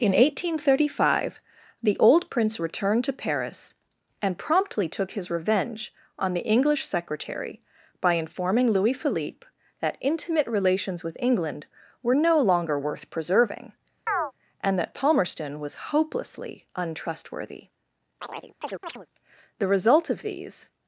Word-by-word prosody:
In 200 -5 +3
eighteen 305 +6 +4
thirty 295 0 +3
five - - +1 0.4
the 210 -3 +3
old 330 +10 +6
Prince 225 -3 +1
returned 200 +7 0
to 275 - +1
Paris, - - -4 0.4
and 195 -3 -1
promptly 310 - +1
took 195 +3 -3
his 185 -4 -6
revenge 215 +6 -1 0.2
on 190 -1 -1
the 175 - -3
English 290 +8 +3
secretary 170 -4 -5 0.4
by 175 -1 +4
informing 185 +9 +1
Louis 210 +4 +3
Philippe 290 - -3 0.3
that - - -2
intimate 305 +1 0
relations 190 -4 0
with 165 0 -6
England 175 - 0 0.3
were 250 +1 +3
no 320 +2 +5
longer 175 - +2
worth 150 +1 -6
preserving, 190 +7 +1 0.9
and 195 -1 +1
that 170 - -2
Palmerston 180 - +1
was 145 -1 -8
hopelessly 315 +11 -3
untrustworthy. 165 -2 -7 1.9
The 195 - +1
result 225 - +5
of - - -1
these 400 -2 -8
215 Hz, 125 wpm, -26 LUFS, 175-280 Hz, 1.9 s, old